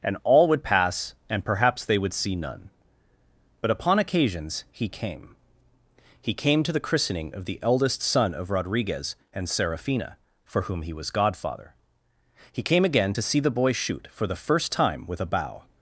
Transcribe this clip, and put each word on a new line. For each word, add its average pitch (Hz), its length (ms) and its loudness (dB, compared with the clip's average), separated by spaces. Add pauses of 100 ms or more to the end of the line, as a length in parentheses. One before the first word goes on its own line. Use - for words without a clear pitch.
And 98 200 -2
all 147 240 8
would 156 160 2
pass 90 500 2 (160)
and 101 160 -2
perhaps 110 400 2
they 107 120 4
would 98 160 0
see 95 220 -4
none. 65 340 -8 (920)
But 110 100 0
upon 180 280 2
occasions 98 720 0
he 110 180 -4
came. - 460 -10 (840)
He - 140 -4
came 147 300 2
to 160 100 -2
the 156 60 0
christening 85 540 -2
of 92 120 -8
the 95 160 -6
eldest 127 400 2
son 110 320 2
of 90 180 -6
Rodriguez 92 640 -2 (180)
and 92 160 -4
Serafina, 95 680 -2 (280)
for - 180 -2
whom 87 200 -6
he 80 100 -8
was 76 160 -8
godfather. 92 680 -2 (760)
He - 100 -4
came 175 240 4
again 107 280 2
to 107 100 -4
see - 180 0
the 139 120 2
boy 123 200 2
shoot - 400 -4
for - 140 -4
the 90 100 -4
first - 360 -2
time 123 360 0
with 87 140 -6
a 92 60 -2
bow. 71 380 -4 (180)